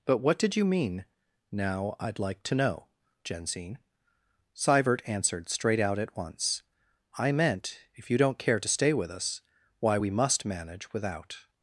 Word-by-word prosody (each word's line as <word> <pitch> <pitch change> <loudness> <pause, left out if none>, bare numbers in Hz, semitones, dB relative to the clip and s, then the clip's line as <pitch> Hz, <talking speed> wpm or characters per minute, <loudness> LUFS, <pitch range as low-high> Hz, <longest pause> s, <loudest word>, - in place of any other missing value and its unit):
"But 135 -3 +4
what 155 +5 +2
did 215 -2 +2
you 210 -1 +3
mean, 120 - 0 0.5
now, 100 0 -3
I'd 115 -2 -6
like 95 -1 -4
to - - -1
know?" 135 -4 0 0.3
Jensine. 90 - -6 0.8
Sivert 135 -4 +4
answered 95 -5 0
straight 115 -1 +2
out 100 -1 +1
at 105 - -5
once: 85 -5 -2 0.6
"I 135 +4 +2
meant, 150 - +1
if - - -18
you 120 - +3
don't 135 -4 +4
care - - +2
to - - -6
stay - - +4
with - - -2
us, - - -4 0.4
why, 105 -2 +3
we 105 0 0
must 135 +7 +3
manage 90 -2 -8
without." 100 -8 -7
105 Hz, 165 wpm, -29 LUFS, 95-135 Hz, 0.8 s, But